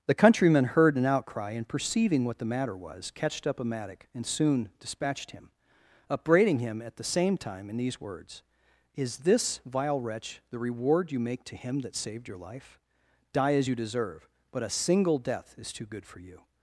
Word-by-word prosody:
The - - +4
Countryman 180 - +8
heard 160 +2 +6
an 125 - +2
outcry, 130 -6 -1
and 115 +1 -7
perceiving 150 - +1
what 120 -1 -5
the 120 - -6
matter 125 0 -3
was, 90 0 -11
catched 150 0 -4
up 140 -3 -2
a - - -5
mattock 110 -5 -7
and 120 -2 -7
soon 140 -8 +1
dispatched 140 -2 -5
him; - - -18 0.6
upbraiding 170 +1 +5
him 115 -2 -5
at 115 -1 -13
the 115 - -13
same 180 +7 +2
time 95 - -11
in 110 - -7
these 125 0 -4
words: - - -13 0.5
"Is 135 -4 -4
this, 225 - +3
vile 135 +2 -2
wretch, 110 -3 -8
the 120 - -9
reward 130 +9 0
you 130 - -2
make 120 +1 -4
to - - -13
him 130 +3 -5
that 115 - -11
saved 115 +2 -6
your 100 -5 -12
life? 95 +10 -16 0.5
Die 140 +2 +2
as 140 -2 +2
you 130 - 0
deserve; 115 +1 -5 0.2
but - - -4
a - - -5
single 175 -4 +3
death 120 - -6
is - - -9
too 115 - -10
good 105 -2 -13
for - - -19
you." 90 0 -20
125 Hz, 200 wpm, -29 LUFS, 115-150 Hz, 0.6 s, Countryman